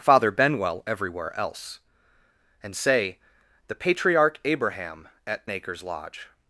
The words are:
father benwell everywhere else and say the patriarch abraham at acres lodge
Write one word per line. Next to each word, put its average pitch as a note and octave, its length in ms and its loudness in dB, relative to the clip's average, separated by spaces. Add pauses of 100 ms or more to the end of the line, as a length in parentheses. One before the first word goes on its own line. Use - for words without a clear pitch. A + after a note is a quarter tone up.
father B2 300 6
benwell G2 560 0
everywhere F2 500 -6
else - 440 -8 (800)
and G2 100 -12
say A2 440 0 (500)
the - 80 -6
patriarch E3 720 2
abraham F#2+ 640 -4 (180)
at G#2+ 220 -8
acres F#2 340 -8
lodge E2 460 -12 (200)